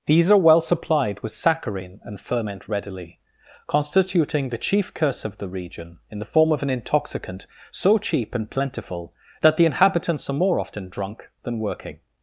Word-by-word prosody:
These 170 +5 +4
are 210 - +9
well 165 -3 +7
supplied 150 - 0
with 110 - -5
saccharine 105 - -2
and 100 -2 -10
ferment 105 -3 -4
readily, 95 -4 -6 0.5
constituting 150 -2 +1
the 120 - -4
chief 200 - 0
curse 150 -5 0
of 105 -1 -7
the 100 - -7
region, 90 -2 -10
in 105 - -8
the 105 - -6
form 160 +7 +3
of 150 -2 0
an 140 - -1
intoxicant 125 -7 -2 0.3
so 205 +4 +4
cheap 130 - -2
and 110 -3 -3
plentiful 115 -11 -5 0.3
that 155 0 +5
the 170 - +6
inhabitants 170 -1 +2
are 140 - -1
more 180 +4 +2
often 95 -3 -7
drunk 100 +3 -8
than 120 -2 -4
working. 110 -2 -6
130 Hz, 170 wpm, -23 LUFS, 100-160 Hz, 0.5 s, are